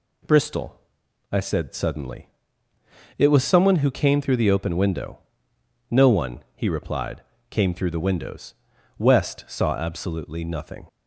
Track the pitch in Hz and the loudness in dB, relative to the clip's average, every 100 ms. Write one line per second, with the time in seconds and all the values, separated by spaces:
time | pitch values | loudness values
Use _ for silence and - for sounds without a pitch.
0 | _ _ - 151 - - 64 - _ _ | _ _ 2 2 4 -6 -6 -14 _ _
1 | _ _ _ 101 - 95 73 - 82 78 | _ _ _ -4 0 -2 -2 -4 -4 -2
2 | 65 55 - _ _ _ _ _ _ - | -8 -10 -16 _ _ _ _ _ _ -20
3 | - - 147 147 - 180 190 180 139 - | -20 0 4 4 4 4 4 2 0 0
4 | 143 143 139 123 107 98 101 85 101 78 | 2 2 0 2 2 2 0 0 0 0
5 | 50 - _ _ _ _ _ _ _ 120 | -6 -14 _ _ _ _ _ _ _ 4
6 | 135 98 65 60 _ _ 107 78 - 71 | 6 4 0 -8 _ _ -4 -4 -4 -6
7 | 57 60 _ _ _ - 92 85 90 82 | -6 -10 _ _ _ 0 0 0 -2 -2
8 | 92 90 50 50 - _ _ _ _ _ | -2 -2 -6 -12 -18 _ _ _ _ _
9 | 120 120 87 - - - 82 62 82 82 | 4 4 2 -14 -16 -4 -2 -2 -6 -6
10 | 92 82 - 82 82 80 - - 80 _ | -8 -6 -6 -8 -6 -6 -8 -16 -16 _